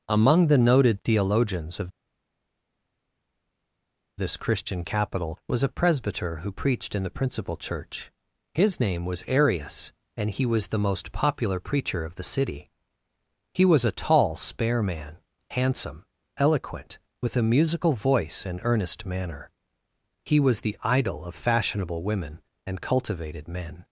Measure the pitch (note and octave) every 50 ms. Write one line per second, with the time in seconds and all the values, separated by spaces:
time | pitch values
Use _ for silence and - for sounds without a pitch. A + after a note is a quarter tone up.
0 | _ - G#2+ G#2+ A2 B2+ D#3 F3+ F3 D3 D3 C3 A#2+ A#2+ B2 C3+ C3+ A#2+ G#2+ -
1 | _ - A2 G#2 G2 F#2+ G#2 A2+ A#2+ G2 G2 F2 D#2+ D#2+ - - F#2 F2+ _ _
2 | _ _ _ _ _ _ _ _ _ _ _ _ _ _ _ _ _ _ _ _
3 | _ _ _ _ _ _ _ _ _ _ _ _ _ _ _ _ _ _ _ _
4 | _ _ _ - G2 F2+ - - - - A2+ - - - G2 F2+ E2+ - - G#2+
5 | G#2+ - - F#2 F2 D#2+ D2+ _ _ - B2 A#2 C3+ C3 _ - E3+ F3 D#3+ C3
6 | - G#2+ - - F#2+ E2+ D#2+ D#2+ E2+ G2+ F#2+ - - C#3 B2+ - - - - G2+
7 | F#2+ F#2+ _ - C3+ B2+ - - G2+ - E2+ - - - E2+ D#2 - _ - -
8 | - - _ _ _ _ _ _ _ _ _ - F#3+ G#3+ - - A#2+ G2 F2+ E2+
9 | F2 F2+ F2+ F2 - - C3 C#3 D3+ C3 F#2+ D#2+ D2+ - - - - - _ _
10 | _ _ _ - G#2 G#2+ G2+ - C3 A#2+ A2+ A2 G#2 - - G#2 G2+ G2+ G2 -
11 | - - - - - D3 - - A#2+ G2+ F#2+ F2+ _ - - C#3+ C3+ - - F2
12 | D#2+ D#2+ - - F2+ - - C3+ C3+ G#2 D2+ B1+ - _ _ _ _ _ _ _
13 | _ _ _ _ _ _ _ _ _ _ _ - F#3 F#3 E3+ C3 - A2+ - -
14 | - - D#3+ D3 A2 E2+ D#2+ - - - - - A2+ A#2 A#2+ A#2+ G#2+ F#2+ E2+ D#2+
15 | D2+ D2+ D#2+ - _ _ _ _ _ _ - B2 B2+ C3 C3 - - D2+ C#2 D#2+
16 | - _ _ _ _ _ _ - C#3 D3+ D#3+ - - - - D2 - _ - -
17 | _ _ _ _ - A#2+ - B2+ A2+ A2 A#2 C3+ E3 D#3+ E3 E3 - E3+ C3+ G#2+
18 | - C3 C3+ A2+ E2 D#2 - - - F#2+ F2 F2+ - A#2+ A#2+ A2+ F#2+ - - -
19 | - F#2+ F2+ F#2 F#2 F2 D#2 C#2+ - - _ _ _ _ _ _ _ _ _ _
20 | _ _ _ _ _ - D3 D3+ C#3 C3+ A#2 - - A2 G2+ - - A2 B2 C3+
21 | A#2 G2+ D#2+ D#2 E2 F2 - - - A#2+ A#2 A#2 - - - G#2+ F#2 E2+ F2 E2
22 | F2 G2+ G#2+ G2 E2 C#2 D2+ - _ _ _ _ _ G2 F#2+ - - - - C3
23 | - - F#2+ D#2+ E2 D#2 D2+ D#2 D#2 - F2 F2+ F2 E2 D#2+ F2 - _